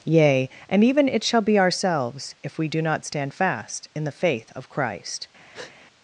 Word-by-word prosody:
Yea, 145 -5 +4 0.2
and 195 +3 +4
even 275 +4 +5
it 230 -4 -1
shall 230 -1 +3
be 215 -1 +3
ourselves 165 -8 0
if 145 - -11
we 160 -1 -1
do 160 +1 -2
not 160 -1 -2
stand 140 -3 -5
fast 190 -2 -3
in 150 - -5
the 145 - -4
faith 140 -7 -2
of - - -14
Christ. - - -5
160 Hz, 180 wpm, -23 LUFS, 145-190 Hz, 0.2 s, even